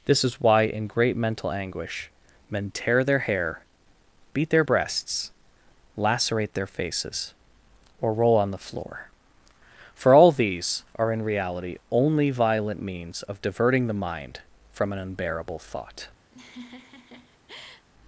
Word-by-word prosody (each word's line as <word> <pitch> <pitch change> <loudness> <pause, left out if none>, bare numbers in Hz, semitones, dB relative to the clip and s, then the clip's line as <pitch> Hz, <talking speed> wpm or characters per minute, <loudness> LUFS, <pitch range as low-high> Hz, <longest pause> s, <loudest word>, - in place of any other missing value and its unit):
This 140 -2 +5
is 130 +1 -1
why, 110 -1 +6
in 110 0 -3
great 120 +4 +1
mental 110 -2 -3
anguish, 95 -2 -7 0.4
men 100 -1 -5
tear 120 +3 +2
their 140 0 +2
hair, - - -2 0.7
beat 155 +4 -2
their 160 0 +5
breasts, 145 -5 0 0.7
lacerate 110 0 0
their 95 - -3
faces, 100 - -5 0.7
or 110 - 0
roll 115 +1 +4
on 100 -2 +2
the 95 - -8
floor, - - -12 0.9
for 130 0 +6
all 170 +4 +11
these 100 - -1 0.2
are 115 0 +1
in 110 0 -3
reality 90 -4 -4 0.2
only 145 +3 +3
violent 110 -4 0
means 90 -3 -9
of 100 -1 -10
diverting 120 +6 +1
the 110 - -3
mind 85 -10 -7 0.3
from 100 - -3
an 100 - -7
unbearable 95 -3 -7
thought. - - -12
110 Hz, 130 wpm, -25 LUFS, 100-120 Hz, 0.9 s, all